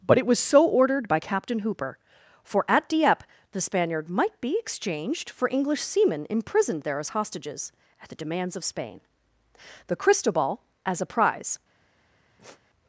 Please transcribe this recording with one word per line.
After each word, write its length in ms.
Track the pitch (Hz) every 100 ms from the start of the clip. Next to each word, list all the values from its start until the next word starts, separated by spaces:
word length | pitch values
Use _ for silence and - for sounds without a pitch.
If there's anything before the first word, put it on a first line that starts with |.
But 120 | - 233
it 80 |
was 140 | 226 240
so 260 | - 285
ordered 420 | 330 247 254 269 220
by 120 | 160
Captain 440 | - 196 - 226
Hooper, 380 | 214 190 131 - _ _ _ _
for 220 | _ 202 -
at 200 | 247 -
Dieppe 360 | 320 294 170 - _ _
the 80 | 196
Spaniard 480 | - 190 170 160 156
might 300 | 185 415 _
be 160 | 240 403
exchanged 720 | - - 202 151 170 330 -
for 200 | - 247
English 300 | 269 285 294
seamen 440 | - 392 415 151 147
imprisoned 540 | 226 - 415 415 160
there 160 | 151 139
as 100 | 151
hostages 640 | 214 214 175 147 - - _ _ _
at 80 | -
the 60 |
demands 400 | - 156 175 180
of 100 | 180
Spain. 380 | - - 120 92 _ _ _ _ _ _ - - -
The 80 |
Cristobal 680 | 175 - 403 233 160 139 196 _ _
as 160 | - 180
a 40 |
prize 540 | - - 185 - - - _ _ _ _ _ _ _ _ - - _ _